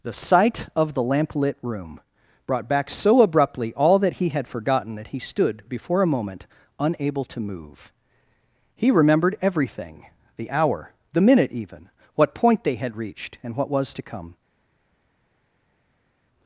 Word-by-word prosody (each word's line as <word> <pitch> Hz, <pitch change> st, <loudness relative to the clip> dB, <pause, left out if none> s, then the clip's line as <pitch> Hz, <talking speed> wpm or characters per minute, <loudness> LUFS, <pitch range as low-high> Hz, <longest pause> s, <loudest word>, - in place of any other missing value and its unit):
The 120 Hz, -3 st, -8 dB
sight 190 Hz, -, +3 dB
of 155 Hz, -2 st, 0 dB
the 130 Hz, -, 0 dB
lamp 140 Hz, +6 st, -1 dB
lit 140 Hz, -1 st, -1 dB
room 100 Hz, -10 st, -9 dB, 0.5 s
brought 125 Hz, -4 st, -3 dB
back 140 Hz, +1 st, 0 dB
so 215 Hz, -, +5 dB
abruptly 145 Hz, -, +2 dB
all 165 Hz, +8 st, +5 dB
that 190 Hz, -3 st, +1 dB
he 180 Hz, -2 st, -2 dB
had 145 Hz, -6 st, -4 dB
forgotten 120 Hz, -2 st, -2 dB
that 105 Hz, +1 st, -13 dB
he 135 Hz, -, -7 dB
stood 110 Hz, -3 st, -2 dB
before 175 Hz, +9 st, -2 dB
a 190 Hz, -, +3 dB
moment 100 Hz, -, -4 dB, 0.3 s
unable 145 Hz, -2 st, -2 dB
to 120 Hz, -, -12 dB
move. 90 Hz, -9 st, -11 dB, 0.9 s
He 250 Hz, +4 st, +3 dB
remembered 160 Hz, -, +4 dB
everything, 140 Hz, -, -3 dB, 0.3 s
the -, -, -9 dB
hour, -, -, -1 dB, 0.2 s
the 170 Hz, -, +4 dB
minute 255 Hz, +3 st, +6 dB
even, 110 Hz, -7 st, -11 dB, 0.3 s
what 150 Hz, -1 st, +3 dB
point 235 Hz, -4 st, +3 dB
they -, -, 0 dB
had 115 Hz, -1 st, -7 dB
reached, 110 Hz, -3 st, -10 dB
and 120 Hz, -1 st, -10 dB
what 140 Hz, 0 st, -3 dB
was 135 Hz, -3 st, -2 dB
to -, -, -9 dB
come. 85 Hz, +1 st, -14 dB
140 Hz, 155 wpm, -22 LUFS, 115-165 Hz, 0.9 s, minute